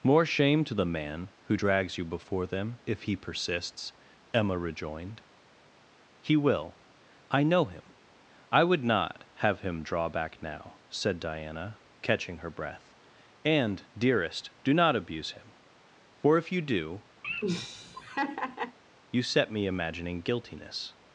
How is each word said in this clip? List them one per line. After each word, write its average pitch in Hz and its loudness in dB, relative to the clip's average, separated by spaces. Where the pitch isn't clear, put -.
'More 151 8
shame 147 4
to 139 -4
the 101 2
man 82 -4
who 107 2
drags 98 2
you 90 -4
before 90 -4
them 104 -4
if 113 -4
he 101 0
persists!' - -6
Emma 104 2
rejoined. 85 -6
'He 151 4
will. 98 2
I 139 4
know 160 4
him. - -14
I 143 6
would 170 2
not 104 2
have 101 2
him 85 -4
draw 82 -2
back 80 -4
now,' 78 -10
said 95 -2
Diana, 80 -8
catching 95 -2
her 82 -8
breath. - -10
'And, 131 2
dearest, 104 2
do 131 2
not 160 4
abuse 85 -4
him; - -20
for 151 6
if 165 -2
you 180 0
do, 95 -2
you 123 2
set 127 2
me 104 0
imagining 87 -4
guiltiness. - -6